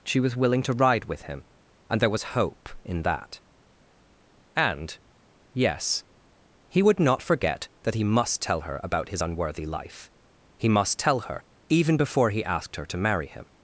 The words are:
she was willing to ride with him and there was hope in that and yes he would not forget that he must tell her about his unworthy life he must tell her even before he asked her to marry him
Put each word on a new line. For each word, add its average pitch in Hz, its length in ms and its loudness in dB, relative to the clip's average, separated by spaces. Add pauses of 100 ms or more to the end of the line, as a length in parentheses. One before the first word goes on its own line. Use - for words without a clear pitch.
she - 140 0
was 127 180 0
willing 127 260 4
to 135 100 -2
ride 120 320 2
with 80 180 -8
him 69 200 -10 (460)
and 113 120 2
there 117 80 4
was - 260 -4
hope - 340 -2 (140)
in 85 200 -4
that - 380 -2 (1120)
and 82 420 -2 (560)
yes - 500 -2 (680)
he 185 120 2
would 202 200 4
not 131 220 4
forget 82 460 -2 (160)
that 107 120 -2
he 110 80 0
must 110 380 2
tell 85 200 -2
her 76 220 -8
about 85 260 -2
his 87 140 -4
unworthy 82 440 -4
life - 460 -10 (460)
he 113 120 0
must 104 300 2
tell 135 220 2
her - 220 -10 (260)
even 160 280 4
before 135 340 2
he 104 140 -2
asked 87 320 -4
her 73 100 -8
to - 100 -6
marry 92 300 0
him - 180 -14 (180)